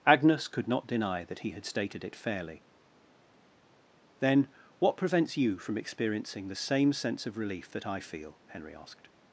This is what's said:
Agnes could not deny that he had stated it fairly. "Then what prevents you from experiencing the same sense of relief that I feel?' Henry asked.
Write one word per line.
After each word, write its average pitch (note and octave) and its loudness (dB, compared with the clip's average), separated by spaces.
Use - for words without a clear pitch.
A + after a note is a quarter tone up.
Agnes D3+ 6
could - -4
not B2 0
deny G2 -2
that - -10
he A2 -4
had G2+ -12
stated G2+ -4
it F2+ -10
fairly. F2 -6
"Then C3+ 4
what - 4
prevents F3 2
you A2+ 2
from G#2 -4
experiencing G#2+ -4
the F#2+ -8
same C#3+ 2
sense C3 -4
of A2 -6
relief G2 -6
that - -8
I G2 -4
feel?' D#2 -12
Henry D#2 -14
asked. - -20